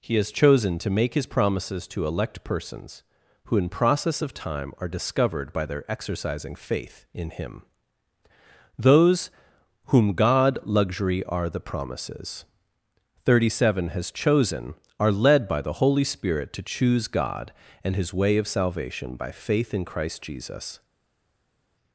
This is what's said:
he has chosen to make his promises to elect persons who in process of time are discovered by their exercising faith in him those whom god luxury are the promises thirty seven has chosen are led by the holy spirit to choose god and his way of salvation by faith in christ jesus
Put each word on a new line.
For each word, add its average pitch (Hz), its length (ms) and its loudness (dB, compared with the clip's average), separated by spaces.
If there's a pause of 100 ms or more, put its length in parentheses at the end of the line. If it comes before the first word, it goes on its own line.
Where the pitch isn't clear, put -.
he - 140 -2
has 104 160 2
chosen 113 480 4
to - 100 -2
make 110 240 2
his 139 140 0
promises 98 600 -2
to 85 180 -4
elect 90 360 -4
persons - 600 -8 (420)
who 113 120 0
in 90 120 2
process 139 520 0
of 143 120 -6
time 71 460 -8
are 92 80 -4
discovered 85 680 -2
by 78 140 -2
their 73 220 -8
exercising 76 680 -6
faith - 580 -8
in 82 160 -6
him 62 340 -10 (1120)
those 160 520 6 (560)
whom 107 280 4
god 131 500 2
luxury 95 600 0
are 87 240 -2
the 85 100 -4
promises - 840 -10 (800)
thirty 117 340 4
seven 95 300 2
has 85 200 -6
chosen 92 640 0 (260)
are 107 120 4
led 123 360 4
by 78 140 0
the 73 120 -4
holy 139 300 2
spirit 80 500 -2
to 95 100 -10
choose 123 440 0
god 58 440 -4 (320)
and 92 120 -2
his 90 180 -2
way 101 240 2
of 107 100 0
salvation 80 680 -4
by 62 160 -8
faith 113 400 -2
in 92 140 -2
christ - 380 -6
jesus - 560 -12 (1160)